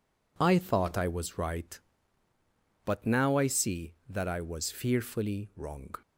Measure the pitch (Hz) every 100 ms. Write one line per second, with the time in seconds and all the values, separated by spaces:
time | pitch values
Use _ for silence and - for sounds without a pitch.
0 | _ _ _ - 170 185 185 101 90 92
1 | 90 87 82 - 82 85 - - _ _
2 | _ _ _ _ _ _ _ _ - 101
3 | 110 123 139 139 139 - - 87 80 -
4 | - 98 90 87 82 82 - - 123 123
5 | 113 - 104 101 104 - 76 73 67 -
6 | _